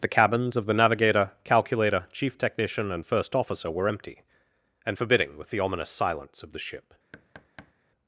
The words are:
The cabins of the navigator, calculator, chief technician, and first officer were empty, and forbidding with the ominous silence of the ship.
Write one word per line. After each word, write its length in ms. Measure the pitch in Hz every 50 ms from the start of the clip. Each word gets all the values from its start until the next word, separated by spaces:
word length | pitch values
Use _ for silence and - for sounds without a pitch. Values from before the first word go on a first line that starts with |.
The 60 | -
cabins 500 | 113 - 123 110 104 117 117 123 123 117
of 80 | 123 101
the 80 | 104 107
navigator, 560 | 107 113 110 113 104 113 110 107 104 98 98 - _ _
calculator, 640 | - 127 113 104 - 131 113 107 104 98 92 92 _
chief 240 | - - 139 135 -
technician, 560 | - - 117 - - 110 98 - - 107 98
and 140 | 90 85 82
first 300 | - 120 104 90 - -
officer 340 | 131 120 - 98 - - 85
were 180 | 80 90 95
empty, 380 | 107 104 104 - - - - _ _ _ _ _ _ _ _ _ _ _ _ _
and 120 | 110 101
forbidding 440 | - 120 107 123 113 82 71 73 76
with 100 | 78 _
the 100 | - 101
ominous 300 | 95 95 95 85 78 -
silence 540 | - - 107 90 82 73 69 - - - -
of 100 | 78 -
the 60 | -
ship. 340 | - - - - _ _ _ _ _ _ - - _ _ _ - _ _ _ - - _ _ _ _ _ _ _ _